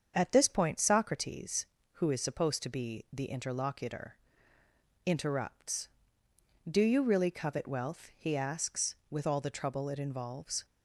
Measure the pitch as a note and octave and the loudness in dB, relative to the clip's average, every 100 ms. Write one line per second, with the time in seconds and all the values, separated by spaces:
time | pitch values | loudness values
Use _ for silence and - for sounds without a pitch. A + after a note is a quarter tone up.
0 | _ - F3+ B3+ C#4+ - E3+ - - G#3 | _ 0 6 6 6 2 0 2 4 4
1 | - - - C#3 F#3 - - _ _ - | 4 -4 -6 -8 -6 -6 -8 _ _ -2
2 | D#3+ C3 - - D#3+ - C3 C3 A#2+ A2 | 0 0 -2 0 0 0 -4 -6 -6 -8
3 | - C#3 C#3 B2+ C3 B2+ C3+ - A#2+ - | -10 -8 -6 -4 -4 -2 -4 -4 -8 -8
4 | - - _ _ _ _ _ _ _ _ | -12 -16 _ _ _ _ _ _ _ _
5 | - D#3+ D3+ C#3 A2+ _ - - - _ | -2 0 0 -2 -4 _ -8 -8 -8 _
6 | _ _ _ _ _ _ - F#3+ A3 C4 | _ _ _ _ _ _ 0 2 4 4
7 | C4 F#3+ F3+ - D#3 C#3+ - C3+ B2+ E3+ | 4 4 2 0 -4 -4 -4 -2 -4 -8
8 | - _ D#3+ D3 C3+ E3 - - - - | -16 _ -2 -2 -2 -4 -4 -2 -4 -6
9 | _ D3+ D3+ C#3+ C#3 - C#3 C3+ C#3+ C#3+ | _ -4 0 0 -2 -4 -4 -2 -4 -4
10 | C#3+ C3 A#2+ C3 D#3+ - - _ | -4 -4 -6 -8 -6 -8 -8 _